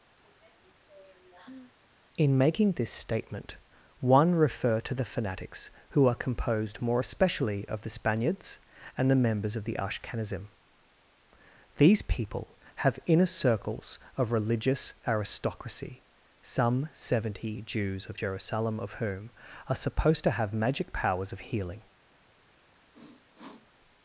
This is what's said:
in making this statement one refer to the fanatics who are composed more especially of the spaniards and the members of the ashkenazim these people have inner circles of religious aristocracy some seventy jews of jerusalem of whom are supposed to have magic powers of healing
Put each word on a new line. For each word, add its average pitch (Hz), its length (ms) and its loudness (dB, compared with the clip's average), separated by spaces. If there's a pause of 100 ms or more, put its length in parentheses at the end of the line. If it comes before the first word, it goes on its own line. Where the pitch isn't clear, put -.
(2250)
in 139 180 4
making 160 360 4
this 120 180 -2
statement - 680 -6 (440)
one 139 340 6
refer 127 480 2
to - 120 -4
the 120 120 -2
fanatics - 640 -6 (200)
who 139 180 6
are - 180 0
composed 110 560 -2
more 120 180 0
especially 123 720 0
of 110 140 -6
the 113 80 -8
spaniards 113 680 -2 (400)
and 131 100 2
the 135 80 6
members 110 400 2
of 104 80 -6
the 110 140 -4
ashkenazim 101 720 -6 (1300)
these 190 260 8
people - 560 -4 (180)
have - 300 0
inner 175 220 6
circles - 720 -2 (160)
of 117 160 0
religious 113 600 0 (120)
aristocracy - 960 -4 (400)
some 127 500 2
seventy 107 680 -2
jews 98 460 -2
of - 100 -10
jerusalem 110 640 -2
of 107 140 -6 (100)
whom 101 280 -6 (360)
are 175 80 0
supposed - 480 2
to 165 80 2
have 107 220 -2
magic 117 400 0
powers 95 400 -2
of - 80 -12
healing 95 400 -6 (2250)